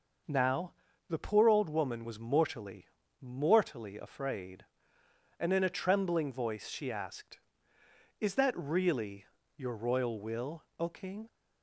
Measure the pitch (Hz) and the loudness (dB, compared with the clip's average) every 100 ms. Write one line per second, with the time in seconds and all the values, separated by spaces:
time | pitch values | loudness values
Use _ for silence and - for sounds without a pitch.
0 | _ _ - 139 127 135 180 _ _ _ | _ _ -2 2 2 0 -4 _ _ _
1 | _ 165 - 208 226 214 175 151 139 117 | _ -6 2 6 6 6 2 0 0 -2
2 | 117 107 117 147 156 123 101 101 - _ | -6 -8 0 2 2 -2 -10 -10 -18 _
3 | _ _ 127 127 151 220 - 127 107 101 | _ _ -12 -2 4 4 4 -8 -8 -8
4 | - - 139 110 92 92 - _ _ _ | -12 -6 -4 -4 -8 -14 -20 _ _ _
5 | _ _ _ _ 170 190 185 - - 196 | _ _ _ _ 0 2 0 0 2 4
6 | 185 170 147 131 117 110 - - 135 107 | 4 0 0 -2 -2 -2 -8 -8 -6 -4
7 | 95 - - - _ _ _ _ _ - | -6 -10 -18 -20 _ _ _ _ _ -20
8 | _ _ 208 - 269 - 143 175 185 135 | _ _ 0 2 2 0 -2 2 2 2
9 | 104 98 - _ _ - 127 110 120 127 | -2 -8 -16 _ _ -8 -6 -2 0 2
10 | 123 110 107 113 131 165 _ - 170 - | 0 -2 -4 -4 -4 -8 _ -6 -6 -4
11 | 185 202 220 _ _ _ | -10 -10 -12 _ _ _